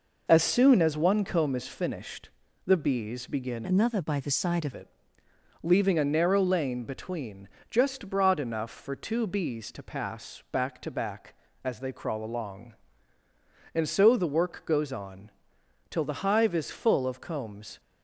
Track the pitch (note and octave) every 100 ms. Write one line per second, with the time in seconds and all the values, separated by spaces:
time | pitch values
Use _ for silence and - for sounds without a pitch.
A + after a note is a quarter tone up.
0 | _ _ - E3 - - C4+ A3+ D#3+ D3+
1 | E3+ G#3+ G3 F3 D3 B2+ - - E3+ F#2+
2 | - - - _ _ _ - F#3 C#3 B2
3 | G#2+ A#2+ - C#3+ B2+ A#2 E3+ F#3 A#3 A3
4 | D#3 C#3+ C#3+ - F3+ E3+ D3+ G2+ F#2+ _
5 | _ _ _ _ _ _ E3+ F#3+ F#3+ E3
6 | C#3+ D#3 F3 G3 F#3 F3+ C#3 B2 A#2 C3+
7 | - F3+ B2 G2 G2 - - A3 C#4 -
8 | F#3+ G3 F#3+ E3+ B2 A2+ A2+ - - C#3
9 | - A#3 G#3+ G3+ D#3+ A#2 - - - C#3+
10 | G#2+ A2+ - - _ C3+ C3 - D#3+ B2+
11 | A2 G2+ - _ _ _ - A2+ C3 B2+
12 | C3+ A2 A2 A#2+ G#2+ G2 G2+ - _ _
13 | _ _ _ _ _ _ - E3 D#3 -
14 | G#3 B3 E3+ D3+ F3+ - - D3+ C#3+ A#2
15 | G2 F#2+ G2+ _ _ _ _ _ _ E3+
16 | D3 C#3 G3 G#3+ A3 E3+ - - A3+ D#3+
17 | B2+ B2 - D#3+ A2+ G2+ G#2+ - _ _